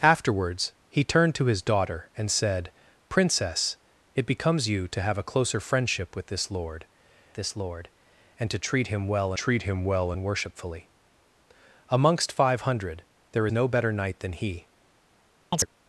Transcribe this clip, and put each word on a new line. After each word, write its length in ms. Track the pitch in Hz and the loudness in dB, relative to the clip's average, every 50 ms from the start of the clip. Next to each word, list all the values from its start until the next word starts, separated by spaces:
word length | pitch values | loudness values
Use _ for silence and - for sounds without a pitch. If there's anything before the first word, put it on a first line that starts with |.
Afterwards 720 | - 156 165 - - 139 107 95 92 87 90 92 - - _ _ _ | 8 6 6 6 2 0 2 2 0 -2 -2 -4 -6 -6 _ _ _
he 160 | _ - 143 | _ 0 0
turned 320 | 135 - - 165 170 165 147 | 0 4 4 6 6 6 4
to 100 | - 139 | 2 2
his 160 | 123 113 92 | 2 2 2
daughter, 480 | - - 110 98 92 - 85 82 - - _ | 2 2 2 2 2 0 -2 -10 -10 -12 _
and 160 | - 107 101 | -6 -4 -2
said, 400 | - - 113 104 95 90 87 - _ _ _ _ _ _ _ _ | -2 0 0 0 0 -2 -4 -8 _ _ _ _ _ _ _ _
"Princess, 680 | - 190 190 170 - - 104 87 80 - - - - _ _ _ _ _ _ _ _ | 2 2 2 4 2 0 -2 -2 -2 -4 -4 -4 -6 _ _ _ _ _ _ _ _
it 100 | 131 123 | -4 0
becomes 420 | - 131 - - 160 170 160 120 110 | 0 -4 0 2 0 2 2 0 0
you 200 | 104 98 90 87 | 0 -2 -2 -4
to 140 | - - | -4 -2
have 160 | 92 104 101 98 | -2 0 -2 -2
a 60 | 98 | -4
closer 360 | - - 131 123 - - 107 | -2 0 0 0 0 -2 -4
friendship 560 | - - - 131 127 113 - - 92 - - | -2 0 0 0 2 0 -2 -6 -6 -8 -8
with 120 | 98 - - | -12 -8 -6
this 220 | 101 90 - - | -6 -6 -6 -4
lord 360 | 101 90 85 80 80 82 - _ _ _ _ _ _ _ _ _ _ | -4 -6 -6 -6 -10 -12 -16 _ _ _ _ _ _ _ _ _ _
this 200 | - 101 - - | -8 -8 -8 -6
lord, 340 | 104 98 90 85 85 90 - _ _ _ _ _ _ _ _ _ - | -6 -8 -6 -8 -10 -14 -18 _ _ _ _ _ _ _ _ _ -6
and 120 | 120 104 | -4 -4
to 80 | - 98 | -2 -4
treat 280 | - - - 131 120 | -2 0 0 0 0
him 200 | - 113 104 98 | 0 -2 -2 0
well 260 | 98 104 101 98 95 | 0 0 0 0 0
treat 300 | 95 - - - 123 117 | -2 -2 0 0 0 0
him 220 | - 101 98 92 92 | 0 -2 -2 0 0
well 280 | 95 95 92 92 90 | 0 0 0 0 0
and 120 | 87 95 95 | -2 -2 -2
worshipfully. 680 | 101 101 - - 95 _ - - 90 82 85 - _ _ _ _ _ _ _ _ _ _ _ _ _ - _ - - - _ _ - | -2 -2 -4 -4 -8 _ -12 -12 -10 -10 -12 -14 _ _ _ _ _ _ _ _ _ _ _ _ _ -20 _ -20 -20 -20 _ _ 0
Amongst 440 | 127 127 139 156 170 156 - - - | 2 4 4 4 4 2 -2 -4 0
five 280 | - 139 131 127 117 | 2 2 2 2 0
hundred, 420 | - 135 127 113 98 87 78 82 - _ _ _ _ _ | 0 -2 -2 -2 -4 -6 -8 -10 -16 _ _ _ _ _
there 160 | - 117 107 107 | 0 0 2 2
no 160 | 110 117 127 | 2 2 2
better 240 | 127 120 120 113 113 | 2 2 2 2 0
knight 280 | 107 101 98 95 92 _ | 0 0 -2 -4 -4 _
than 120 | - 95 | -8 -8
he." 360 | 87 - 113 101 87 85 - _ _ _ _ _ _ _ _ _ _ _ _ _ _ _ _ _ 180 160 - - _ _ _ | -6 -4 -6 -6 -6 -8 -12 _ _ _ _ _ _ _ _ _ _ _ _ _ _ _ _ _ 0 0 0 -2 _ _ _